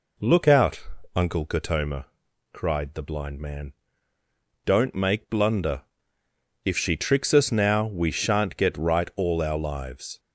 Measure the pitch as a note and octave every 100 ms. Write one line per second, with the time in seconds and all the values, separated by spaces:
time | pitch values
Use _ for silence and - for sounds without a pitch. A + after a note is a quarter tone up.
0 | _ _ G#2+ E3+ - C#3+ F2 - - -
1 | - - F2 E2 D#2 D#2+ - D#2+ D2 C#2
2 | - _ _ _ _ - F2 D2+ D2 D#2
3 | D2 D2+ C#2+ C#2 D2 C#2+ C#2+ _ _ _
4 | _ _ _ _ _ _ - G2 B2+ -
5 | F#2+ G#2+ _ A2 G#2 G#2+ D#2+ C#2 _ _
6 | _ _ _ _ _ _ G2 F2+ - D#2+
7 | - C#3 - D3 - A2 G#2 G#2+ A2 F#2+
8 | E2 - - G#2 G2+ - F#2 - E2 E2
9 | F2 - F2+ E2 D#2 D#2 D2+ C#2+ C2 B1+
10 | - - _